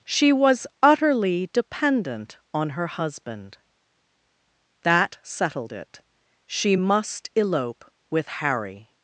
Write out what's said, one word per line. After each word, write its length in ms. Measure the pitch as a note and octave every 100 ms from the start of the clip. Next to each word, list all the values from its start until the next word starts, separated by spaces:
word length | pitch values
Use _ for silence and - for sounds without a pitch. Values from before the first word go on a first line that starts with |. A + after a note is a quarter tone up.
She 300 | - - C#4+
was 340 | C4+ C4+ B3+ - _
utterly 680 | C#4+ D4+ D#4 C4 F#3+ F3 F3+
dependent 840 | A#3+ - - D4 C4 D#3 A2+ A2+ - _
on 180 | D3+ D#3
her 160 | C#3 E3+
husband. 680 | - D#3+ - - G#2+ G2 - _ _ _ _ _ _ _ _ _ _ _ _
That 340 | E3+ E3+ G3 -
settled 480 | - - E3 C#3+ A2+
it: 300 | G#2 - - _ _ _ _
she 300 | _ - G#3
must 560 | F#3+ F#3 G#3 G#3 - -
elope 500 | A3 G#3 D#3+ B2 - - _ _
with 180 | D#3+ -
Harry! 640 | - D3 B2 G2+ G2 A2 _